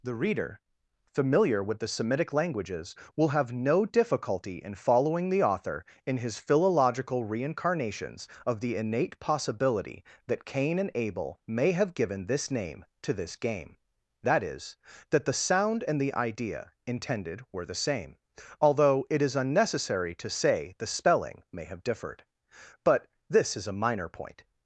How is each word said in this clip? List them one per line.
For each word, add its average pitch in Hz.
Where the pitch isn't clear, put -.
The 123
reader 120
familiar 135
with 104
the 113
Semitic 131
languages 101
will 160
have 139
no 143
difficulty 120
in 101
following 156
the 190
author 92
in 131
his 117
philological 135
reincarnations 117
of 117
the 120
innate 110
possibility 131
that -
Cain 147
and 196
Abel 98
may 123
have 180
given 98
this 127
name 92
to 147
this 92
game, 98
that 135
is, 71
that 147
the 135
sound 214
and 151
the 139
idea 113
intended 110
were 87
the 92
same, 98
although 139
it 151
is 135
unnecessary 131
to 110
say 90
the 113
spelling -
may 85
have 87
differed. -
But 151
this 170
is 92
a 98
minor 104
point. -